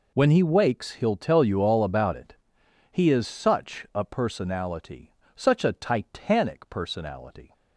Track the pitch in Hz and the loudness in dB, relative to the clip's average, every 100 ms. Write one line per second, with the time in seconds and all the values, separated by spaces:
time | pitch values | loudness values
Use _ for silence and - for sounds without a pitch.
0 | _ 127 143 165 175 175 175 120 - - | _ 2 4 4 4 2 2 0 -10 -4
1 | 113 101 - 165 120 98 104 113 101 107 | -2 -2 2 4 4 2 2 2 2 0
2 | 101 - - - _ _ _ _ _ - | -2 -4 -14 -20 _ _ _ _ _ 0
3 | 170 131 107 - 220 202 - - - 101 | 2 2 0 -2 0 0 -4 -18 -8 -8
4 | 101 - 117 - 92 92 90 82 - 65 | -6 -4 -4 -4 -6 -4 -6 -8 -12 -18
5 | - _ _ - - 247 135 98 - 117 | -18 _ _ -2 0 2 -2 -4 -4 -4
6 | - - - 226 131 - - - 85 - | -4 -16 -2 0 0 -6 -14 -10 -8 -10
7 | 78 65 - - 71 _ _ | -12 -12 -16 -20 -20 _ _